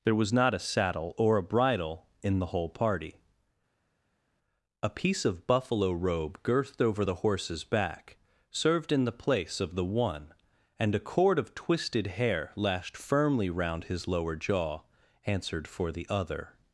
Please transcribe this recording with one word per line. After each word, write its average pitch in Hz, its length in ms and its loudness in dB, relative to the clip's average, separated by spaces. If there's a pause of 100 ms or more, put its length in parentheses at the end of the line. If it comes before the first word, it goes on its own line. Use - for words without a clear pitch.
There 110 120 6
was 107 180 2
not 123 220 4
a 92 100 -6
saddle 85 520 0
or 110 200 4
a 95 60 2
bridle 95 640 0 (160)
in 98 160 2
the 90 80 0
whole 85 220 -2
party. 87 520 -4 (1600)
A 107 80 0
piece - 340 0
of 92 220 0
buffalo 120 440 2
robe 85 520 -2
girthed 127 400 0
over 107 200 2
the 95 220 -2
horse's 92 400 -2
back 92 540 -4 (340)
served 160 400 0
in 135 140 2
the 117 80 -2
place - 480 -2
of 87 140 -4
the 92 100 0
one, 90 480 -2 (440)
and 107 180 0
a 101 40 0
cord 180 400 2
of - 160 -6
twisted 123 520 -2
hair 92 500 -2
lashed 95 400 -2
firmly 139 520 0
round 85 360 -2
his 87 220 -4
lower 82 280 -2
jaw 80 460 -2 (440)
answered 87 420 -2
for 85 260 -4
the 82 160 -8
other. 87 460 -4 (200)